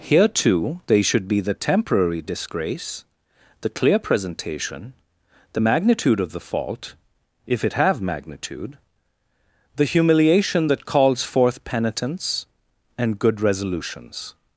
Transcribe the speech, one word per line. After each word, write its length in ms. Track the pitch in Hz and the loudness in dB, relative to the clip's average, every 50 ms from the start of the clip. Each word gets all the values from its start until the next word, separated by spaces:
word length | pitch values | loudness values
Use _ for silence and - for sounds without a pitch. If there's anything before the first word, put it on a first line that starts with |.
Here, 260 | - - 143 165 208 | 0 4 4 4 4
too, 540 | 220 - - - 117 95 82 85 117 170 180 _ | 4 2 2 2 4 2 4 0 -2 -6 -8 _
they 160 | - 113 104 98 | 2 4 4 4
should 240 | - - 90 92 | 2 0 -2 0
be 140 | 95 104 101 | 0 -2 0
the 120 | 92 101 98 | 0 -2 -6
temporary 680 | _ - - 156 214 226 - 127 101 90 85 85 82 78 | _ -2 0 0 0 0 0 0 2 2 0 -2 -4 -6
disgrace, 800 | 87 90 - - - - 85 80 85 123 170 - - - - _ _ _ _ _ _ _ _ _ _ _ _ | -8 -10 -10 -10 -10 -8 -8 -6 -6 -8 -8 -10 -14 -14 -14 _ _ _ _ _ _ _ _ _ _ _ _
the 80 | - 110 | -8 -8
clear 300 | _ - 127 131 185 214 | _ 2 2 2 2 2
presentation 920 | - - 135 104 98 90 85 - - 87 78 71 - - - 71 92 127 131 _ _ _ _ _ _ _ _ _ _ _ - | 2 0 0 0 0 -6 -8 -8 -8 -8 -6 -6 -8 -8 -10 -12 -14 -16 -18 _ _ _ _ _ _ _ _ _ _ _ -2
the 80 | 113 | 0
magnitude 600 | 113 110 117 151 185 233 233 - - 139 113 98 | 2 2 2 4 2 2 2 2 2 2 2 2
of 120 | 92 85 | 0 -4
the 80 | - 85 | -6 -12
fault, 560 | - - - 80 65 65 113 - - - - _ _ _ _ _ _ _ _ _ _ | -8 -4 -6 -4 -4 -4 -8 -10 -12 -18 -18 _ _ _ _ _ _ _ _ _ _
if 180 | - 123 117 - | -4 -4 -2 -2
it 80 | 107 - | -4 0
have 280 | - 147 180 175 120 | 0 0 0 0 -2
magnitude, 760 | 98 90 82 73 69 80 71 - - - 71 65 87 120 143 _ _ _ _ _ _ _ _ _ _ _ _ _ _ _ _ _ _ _ _ | -4 -4 -4 -6 -8 -14 -14 -14 -12 -12 -10 -10 -10 -12 -12 _ _ _ _ _ _ _ _ _ _ _ _ _ _ _ _ _ _ _ _
the 100 | - 147 | -2 -2
humiliation 840 | 135 - 170 165 165 160 156 156 156 165 202 196 - - 175 160 | 2 2 2 4 6 6 6 6 6 4 4 2 0 -2 -2 0
that 180 | 151 139 - - | 0 -2 -2 -2
calls 380 | - - 143 135 135 131 120 - | 0 2 4 4 4 2 0 -6
forth 400 | - - 131 127 123 123 - _ | -2 2 2 2 2 2 -4 _
penitence 840 | - - 117 113 113 - - 123 127 165 180 - - - - - _ _ _ _ _ _ _ _ _ _ | -6 -4 -2 -2 -2 -2 -4 -6 -6 -6 -8 -6 -8 -8 -8 -10 _ _ _ _ _ _ _ _ _ _
and 200 | - 120 113 107 | -4 -2 -2 -2
good 220 | 101 - 113 110 101 | 2 0 0 2 2
resolutions. 960 | 107 104 98 92 101 95 90 82 73 - - - 60 58 - - - - _ _ _ _ _ | 0 0 0 0 -2 -4 -4 -4 -6 -8 -12 -14 -18 -16 -16 -14 -14 -14 _ _ _ _ _